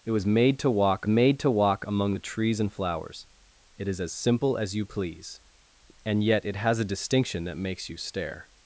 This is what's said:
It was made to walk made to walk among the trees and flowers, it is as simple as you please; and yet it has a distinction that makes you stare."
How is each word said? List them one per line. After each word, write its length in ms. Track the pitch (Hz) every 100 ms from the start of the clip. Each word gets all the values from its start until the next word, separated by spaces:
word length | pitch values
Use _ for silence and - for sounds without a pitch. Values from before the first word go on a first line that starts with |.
It 80 | -
was 140 | 110
made 320 | 98 110 127 135
to 120 | 139
walk 340 | 104 98 95 104
made 320 | 113 127 139
to 120 | 147
walk 340 | 107 101 98 -
among 280 | 101 101
the 80 | 98
trees 400 | - - 110 110
and 120 | 104
flowers, 540 | - 92 80 80 - - _ _ _ _ -
it 80 | 98
is 120 | 92
as 140 | 85
simple 460 | - 120 120 139 107
as 160 | 104
you 100 | 104
please; 560 | 104 110 90 82 - - _ _ _ _ - -
and 180 | 110 107
yet 220 | 107 107
it 120 | 104 98
has 220 | 113 113
a 60 |
distinction 600 | 101 98 - 131 127 92
that 120 | 87 85
makes 320 | 95 92 -
you 80 | 82
stare." 540 | - 98 78 - - _